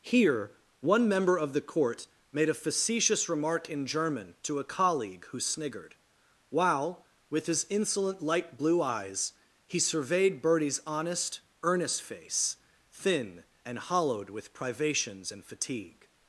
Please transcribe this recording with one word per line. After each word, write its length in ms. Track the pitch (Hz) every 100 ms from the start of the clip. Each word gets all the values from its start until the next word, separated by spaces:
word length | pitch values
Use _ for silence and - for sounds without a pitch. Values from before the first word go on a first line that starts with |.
Here 500 | - 247 190 120 101 - _ _
one 260 | 139 220 226
member 300 | 190 185 180
of 160 | 147
the 80 | 143
court 460 | - 170 127 117 - _ _
made 180 | 143 156
a 60 |
facetious 760 | - 156 - - 233 - 208 -
remark 400 | 156 151 165 -
in 160 | 147
German 480 | 131 147 160 131 90 -
to 160 | - 143
a 40 |
colleague 640 | 135 - 185 156 107 92 -
who 140 | 127
sniggered, 540 | - - 147 110 82 - _ _ _ _ _
while, 560 | 147 180 143 151 180 _ _ _
with 180 | 156 160
his 180 | 156 -
insolent 520 | 202 208 202 196 190
light 340 | 151 170 170 120
blue 260 | 151 170
eyes, 520 | 139 113 98 98 - _ _ _ _
he 120 | 180
surveyed 640 | - 160 127 180 196 151
Bertie's 400 | 160 165 147 - -
honest, 560 | 151 165 175 - - _ _
earnest 380 | 165 180 151 -
face, 560 | - 95 - - - - _ _ _
thin 540 | - 196 165 107 87 - _ 120
and 120 | 120
hollowed 520 | - 180 156 110 98
with 240 | 107 -
privations 800 | - 131 117 151 139 117 95 90
and 100 | 101
fatigue... 640 | - 117 - 123 87 _ _ _